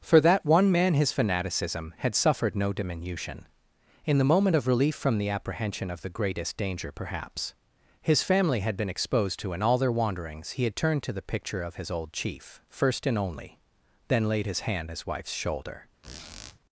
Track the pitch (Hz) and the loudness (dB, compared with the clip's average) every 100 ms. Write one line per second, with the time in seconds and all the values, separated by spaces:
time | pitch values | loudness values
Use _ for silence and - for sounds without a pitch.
0 | - 165 156 196 147 165 196 175 185 147 | 8 8 8 4 4 4 6 4 4 4
1 | 143 - 110 90 87 - 90 85 80 - | 2 2 0 0 0 -2 -4 -4 -8 -4
2 | 123 - 160 139 110 98 101 101 92 85 | -2 2 2 2 0 2 0 0 -4 -4
3 | 87 85 - - - _ _ _ _ _ | -6 -6 -8 -12 -16 _ _ _ _ _
4 | - 143 135 175 202 160 120 123 147 - | 0 4 4 4 4 2 2 2 2 2
5 | 143 110 101 101 - 85 107 - 92 87 | 0 2 0 -2 -4 -4 -4 -4 -6 -6
6 | 92 87 101 90 82 - 98 90 - - | -8 -2 -2 -2 -6 -4 -4 -4 -6 -8
7 | 85 90 - - - _ _ _ _ _ | -8 -6 -8 -8 -10 _ _ _ _ _
8 | - 151 - 185 180 117 104 98 101 - | 0 0 4 2 4 2 -2 -2 -4 -4
9 | - 123 98 - 101 87 107 123 131 117 | 0 0 0 -2 -6 0 2 2 2 0
10 | 110 90 82 78 80 - 120 - 160 151 | 0 -2 -6 -10 -10 -2 -2 0 0 0
11 | - 95 - 107 - 98 85 - 85 87 | -2 -6 -4 -6 -4 -6 -6 -6 -6 -4
12 | 78 - 107 69 - - _ - 135 - | -6 -6 -6 -6 -16 -20 _ 0 0 2
13 | 143 113 95 78 - - _ _ _ _ | 0 0 -2 -4 -12 -18 _ _ _ _
14 | _ 120 107 107 101 90 - 92 80 82 | _ 2 2 0 0 -2 -2 -4 -4 -8
15 | - 76 - - 87 73 - - - _ | -6 -6 -6 -4 -2 -4 -6 -14 -18 _
16 | 69 67 - - 69 - _ | -14 -14 -14 -16 -16 -18 _